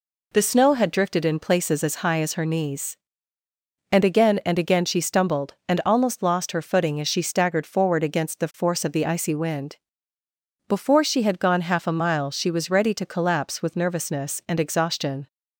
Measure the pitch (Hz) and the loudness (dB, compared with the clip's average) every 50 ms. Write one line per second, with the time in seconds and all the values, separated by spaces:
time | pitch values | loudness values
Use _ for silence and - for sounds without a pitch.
0 | _ _ _ _ _ _ - 214 208 - - 247 262 277 294 247 214 170 - 190 | _ _ _ _ _ _ 0 0 0 4 4 4 6 6 4 4 0 0 2 0
1 | 196 - - 175 156 160 156 156 - - 180 180 - - 160 143 - 151 - - | 0 0 0 0 0 0 -2 -2 0 0 0 0 2 0 -2 0 0 -4 -4 -2
2 | - 175 165 160 156 156 - - 160 160 160 165 156 143 139 139 - - - _ | -2 -2 0 0 -2 -2 -2 -4 -2 -2 -2 -2 -2 -4 -6 -8 -8 -10 -12 _
3 | _ _ _ _ _ _ _ _ _ _ _ _ _ _ _ _ _ _ - 196 | _ _ _ _ _ _ _ _ _ _ _ _ _ _ _ _ _ _ 2 4
4 | 190 196 170 214 226 220 208 202 - 175 175 175 165 - 185 175 180 - - 180 | 4 4 4 4 4 4 4 2 0 0 -2 0 2 2 2 2 2 0 -2 -2
5 | 165 - - 190 185 180 160 143 139 - _ _ _ - 180 175 - 190 214 247 | -2 0 2 2 2 2 0 -2 -4 -6 _ _ _ -2 -2 0 2 2 2 2
6 | 254 247 - _ 196 175 175 180 - - - 165 156 - - 185 170 156 147 147 | 2 0 -2 _ -2 0 0 -2 -4 -4 -6 -6 -4 0 0 0 2 0 -2 -2
7 | 151 - - 180 160 - - 190 180 180 165 160 151 - - 190 190 185 175 160 | -4 -2 -2 -2 -4 -2 0 0 0 0 0 -4 -6 -2 0 0 2 2 2 0
8 | 165 160 - 165 160 156 - _ 165 156 - - 180 175 175 - - 156 143 160 | 0 0 0 -2 -2 -2 -4 _ -6 -6 -4 -2 -2 -2 0 -2 -4 -2 -2 -2
9 | 151 147 165 170 - - 156 147 165 165 156 143 139 147 - _ _ _ _ _ | -2 -2 -2 -2 -2 -4 -2 -2 -2 -4 -4 -6 -8 -10 -14 _ _ _ _ _
10 | _ _ _ _ _ _ _ _ _ _ _ _ _ _ 202 196 - - 277 302 | _ _ _ _ _ _ _ _ _ _ _ _ _ _ -4 -2 2 4 4 4
11 | 302 - - 269 214 214 185 - - 180 180 180 175 170 185 170 - 180 165 165 | 4 2 0 0 0 0 0 2 2 2 2 2 0 0 -2 -2 0 -2 -2 0
12 | 165 175 165 151 139 139 - - - 185 165 170 160 - 185 190 214 226 202 - | 0 0 0 0 -2 -4 -6 -4 -4 -2 -2 -2 -2 0 0 2 2 2 -2 -2
13 | 185 _ - 180 170 180 175 151 135 - - - - 165 _ 175 175 180 175 165 | -6 _ -4 -2 0 0 0 0 -2 -4 -6 -6 -6 -4 _ 0 -2 -2 -2 -4
14 | - - 160 139 139 151 - - _ - 175 165 160 160 - 170 165 165 - - | -4 -4 -4 -4 -4 -6 -8 -10 _ -2 -2 0 0 0 0 0 0 0 -2 -4
15 | - 143 135 135 139 _ _ _ _ _ _ | -4 -4 -4 -6 -10 _ _ _ _ _ _